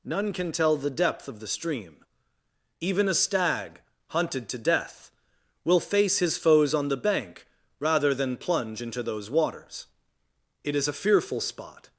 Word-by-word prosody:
None 205 0 -2
can 180 -2 -3
tell 155 -1 +3
the 145 0 -2
depth 170 +5 -1
of 105 - -10
the 110 - -11
stream. 110 - -4 0.8
Even 195 +3 +1
a 190 - +2
stag, 185 -1 +1 0.3
hunted 150 - -2
to 125 - -4
death, 115 - -1 0.5
will 175 +1 +5
face 205 +1 +2
his 175 -4 +1
foes 155 -2 +5
on 145 -2 +1
the 140 -1 0
bank 130 - -2 0.3
rather 150 -2 +3
than 130 -2 -2
plunge 120 -10 -2
into 120 +1 -5
those 105 -1 -6
waters. 155 +3 -2 0.8
It 145 0 -2
is 145 0 +2
a 145 - -2
fearful 210 - +2
spot. - - -7
155 Hz, 160 wpm, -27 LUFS, 130-180 Hz, 0.8 s, will